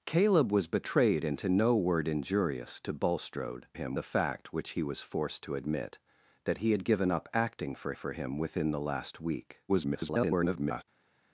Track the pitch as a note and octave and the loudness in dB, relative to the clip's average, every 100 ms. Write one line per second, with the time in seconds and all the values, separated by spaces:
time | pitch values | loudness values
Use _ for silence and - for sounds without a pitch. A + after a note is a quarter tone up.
0 | - D#3+ G#3 F#3 A#2 G2+ E2+ G2+ - D3 | 0 2 6 4 6 2 2 -2 2 4
1 | A#2+ E2 D2+ D2+ G2 F#2 A#2 A#2 F2+ E2+ | 4 4 0 0 2 4 6 4 4 2
2 | D#2 D2+ C#2 G2+ F2 B1+ A#1+ - - D2 | 2 -2 0 2 2 -2 -8 -10 -8 -2
3 | F2+ E2+ - C#2 A#1+ B1 - - C2+ C2+ | 0 0 -4 -6 -6 -8 -12 -8 -4 -4
4 | - G#2 D#2 B1+ - D#2+ - - D2 C#2 | -2 -2 -2 -4 -6 -6 -4 -4 -4 -6
5 | - F2 D2+ - - C#2 C#2+ D2+ A1 - | -6 -4 -4 -6 -6 -6 -2 -4 -4 -12
6 | _ _ _ _ - E2 A2 G#2 G2 G2+ | _ _ _ _ -4 0 0 0 2 2
7 | F#2 E2+ - A2+ A2+ - C#2+ C2+ D#2 C2+ | 4 0 0 -2 -2 -4 -6 -6 -8 -6
8 | C#2+ C2+ C2 C#2+ D#2+ F#2 D#2 D2 D2 C2+ | -6 -6 -6 -2 -2 0 0 0 -2 -4
9 | - - D#2+ C#2+ - - - G2 C#2+ C#2+ | -6 -6 -4 -4 -8 -20 0 0 0 -4
10 | D#2 F2 F2 F2+ F2 F2 C#2+ A#1+ - _ | 0 0 2 2 0 0 -2 -4 -10 _
11 | _ _ _ | _ _ _